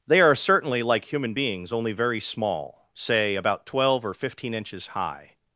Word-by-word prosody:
They - - +7
are - - +8
certainly 145 -11 +3
like 115 -4 +2
human 130 -7 -4
beings, 95 -10 -2
only 115 -1 -2
very 115 +1 -1
small, - - -5
say 105 -4 +1
about 95 +1 -1
twelve 130 -3 +2
or 95 - -4
fifteen 125 +1 -7
inches 105 -4 -8
high. - - -7
115 Hz, 175 wpm, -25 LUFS, 105-130 Hz, -, are